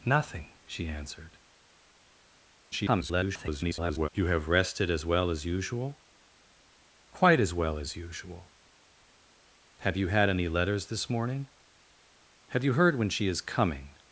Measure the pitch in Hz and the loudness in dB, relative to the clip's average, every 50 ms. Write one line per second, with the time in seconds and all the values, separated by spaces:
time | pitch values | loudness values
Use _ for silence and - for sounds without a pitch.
0 | - 117 135 151 143 - - 87 73 - - - _ - - - 85 80 78 76 | 2 4 2 2 2 -2 -10 -12 -14 -14 -20 -20 _ -14 -8 -6 -6 -4 -4 -6
1 | 71 - - - 80 82 - - _ _ _ _ _ _ _ _ _ _ _ _ | -8 -10 -12 -16 -18 -20 -20 -20 _ _ _ _ _ _ _ _ _ _ _ _
2 | _ _ _ _ _ _ _ _ _ _ _ _ _ _ - - 104 95 120 92 | _ _ _ _ _ _ _ _ _ _ _ _ _ _ -6 -2 2 2 2 2
3 | 73 - 87 90 92 98 95 - - - 76 71 85 85 82 - 85 85 76 76 | 2 0 0 0 0 0 -4 -4 -6 -6 -4 -2 -2 -2 -2 -2 -2 -2 0 0
4 | 78 76 - 104 90 85 87 82 76 78 85 92 95 - - - 101 85 85 78 | -2 -2 0 0 0 2 2 0 2 2 2 2 2 2 -2 -4 0 0 0 -2
5 | 80 85 85 90 90 87 82 76 73 85 87 95 92 - 120 120 127 139 143 _ | 0 0 2 2 2 0 -2 -4 -4 -4 -4 -4 -4 -4 -6 -6 -6 -8 -10 _
6 | _ _ _ _ _ _ _ _ _ _ _ _ _ _ _ _ _ _ _ _ | _ _ _ _ _ _ _ _ _ _ _ _ _ _ _ _ _ _ _ _
7 | _ _ - - 185 180 165 135 110 85 87 85 82 78 78 76 73 - - 85 | _ _ -2 4 6 6 8 6 4 2 2 0 0 0 -2 -4 -8 -8 -10 -10
8 | 85 85 82 - - 92 87 87 87 - _ _ _ _ _ _ _ _ _ _ | -12 -10 -12 -12 -12 -14 -16 -16 -18 -20 _ _ _ _ _ _ _ _ _ _
9 | _ _ _ _ _ _ _ _ _ _ _ _ _ _ _ - - 101 85 95 | _ _ _ _ _ _ _ _ _ _ _ _ _ _ _ -4 -2 -2 0 0
10 | 95 85 98 107 101 98 95 90 87 85 80 87 90 95 104 101 - - 113 107 | 0 2 4 4 4 4 4 0 0 0 2 0 2 2 0 -4 -4 -6 -6 -8
11 | - - 120 117 113 123 131 139 139 - _ _ _ _ _ _ _ _ _ _ | -4 -4 -4 -4 -2 -4 -6 -8 -10 -12 _ _ _ _ _ _ _ _ _ _
12 | _ _ _ _ _ _ _ _ _ - - 127 127 143 117 139 180 175 147 123 | _ _ _ _ _ _ _ _ _ -4 -4 0 0 2 4 6 4 4 4 4
13 | 110 98 - - 107 95 87 - - - - - 113 87 73 69 69 69 - - | 0 0 0 0 0 0 0 -2 -6 -4 0 2 2 2 0 -4 -10 -16 -20 -20
14 | - _ | -20 _